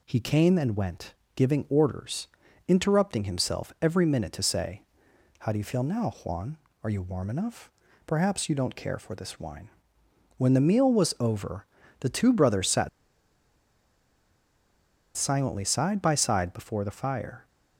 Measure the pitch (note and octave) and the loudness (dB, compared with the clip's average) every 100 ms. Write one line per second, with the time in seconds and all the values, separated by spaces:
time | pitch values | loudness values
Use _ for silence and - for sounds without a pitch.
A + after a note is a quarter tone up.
0 | _ A#2+ - D3+ E3+ F3+ C3 G2+ F#2+ F2 | _ -4 0 4 4 4 2 0 -4 -6
1 | - _ _ - C3 C#3+ - C#3+ D3 - | -16 _ _ 0 2 2 2 2 2 0
2 | - - - _ _ _ - F3+ G3+ G3+ | -10 -12 -12 _ _ _ 2 2 4 2
3 | G3 A2+ F#2+ F2 - F2 - - D#3+ F3+ | 2 -2 -4 -4 -4 -4 -6 -2 0 2
4 | E3+ C3+ E2 - F#2+ F#2+ E2+ F#2 _ _ | 2 2 -2 -4 -2 -2 -4 -8 _ _
5 | _ _ _ _ - G#2 G2+ B2 C3+ A3 | _ _ _ _ -4 -4 -4 -4 -2 -2
6 | D3+ - - E2+ G#2+ D#3 _ _ A2 G2+ | -4 -6 -8 -6 -6 -10 _ _ -6 -4
7 | F2+ F#2 G2 C3 A#3 - - _ _ _ | -4 -6 -6 -4 -6 -8 -20 _ _ _
8 | - D#3 F#3+ F#3+ - C#3 B2+ - F#2+ F#2+ | -4 0 0 -2 -4 -2 -2 -4 -8 -8
9 | - F#2+ G2 - D#2+ D2+ G2 _ _ _ | -8 -12 -12 -12 -12 -12 -18 _ _ _
10 | _ _ _ _ C3 C3 D3 A3+ C4+ A3+ | _ _ _ _ 4 4 4 4 4 4
11 | F3 - A#2 G#2 - F#2+ _ _ - _ | 2 0 -2 -2 -6 -10 _ _ -20 _
12 | C3 - A#3+ A#3+ C#3 G2+ F#2+ - - _ | -6 2 2 6 4 4 2 0 -2 _
13 | _ _ _ _ _ _ _ _ _ _ | _ _ _ _ _ _ _ _ _ _
14 | _ _ _ _ _ _ _ _ _ _ | _ _ _ _ _ _ _ _ _ _
15 | _ - - C#3 C3 G2 G2 - E3 G#3 | _ -6 -2 0 0 -2 -2 0 0 0
16 | E3 D3 - G2+ F2 - - G#2+ G2+ - | 0 2 2 2 0 -6 -6 -4 -4 -6
17 | C3+ C3 G2+ A#2+ _ _ _ | -6 -6 -8 -14 _ _ _